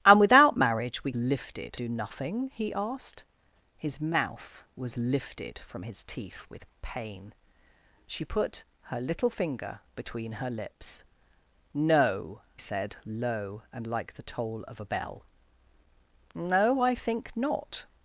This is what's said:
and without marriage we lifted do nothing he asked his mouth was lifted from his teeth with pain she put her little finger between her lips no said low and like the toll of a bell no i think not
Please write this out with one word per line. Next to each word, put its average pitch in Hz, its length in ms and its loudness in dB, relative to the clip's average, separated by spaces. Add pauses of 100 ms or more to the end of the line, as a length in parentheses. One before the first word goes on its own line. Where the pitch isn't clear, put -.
and 202 140 12
without 247 380 8
marriage 117 460 0
we 131 120 -2
lifted 123 600 -2
do 120 120 -4
nothing 139 680 -4
he 214 200 -4
asked 220 500 -4 (540)
his 143 220 -2
mouth 151 640 -2 (120)
was 123 220 -2
lifted - 640 -2
from - 240 -10
his 107 200 -8
teeth - 460 -8
with - 160 -14 (160)
pain 104 520 -8 (720)
she - 180 -6
put - 400 -2 (200)
her 123 180 -6
little 147 280 0
finger 110 520 -4 (140)
between 113 380 -6
her 127 160 -4
lips - 540 -4 (680)
no 127 680 2 (160)
said 101 480 -2
low 110 580 -4 (100)
and 117 140 -8
like 113 260 -4
the - 100 -14
toll 110 440 -4
of - 120 -14
a 104 60 -8
bell - 400 -6 (1080)
no 196 460 4
i 254 140 4
think - 400 -4
not - 500 -2 (200)